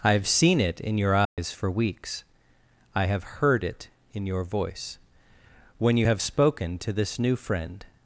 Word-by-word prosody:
I 105 - +6
have 100 -1 +1
seen 165 - +6
it 85 -7 0
in 110 0 -3
your 100 -1 +2
eyes 100 -4 0
for 95 - -4
weeks, 105 -1 -3 0.7
I 95 - +2
have 100 -1 -1
heard 130 +1 +1
it 90 - -7 0.3
in 100 -2 -5
your 95 -1 -3
voice 95 +3 -5 0.8
when 120 +1 +3
you 115 -1 +3
have 115 -4 +2
spoken 145 - +1
to 105 +4 -5
this 105 +2 -3
new 125 +1 +2
friend. 95 -6 -6
100 Hz, 180 wpm, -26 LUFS, 95-115 Hz, 0.8 s, I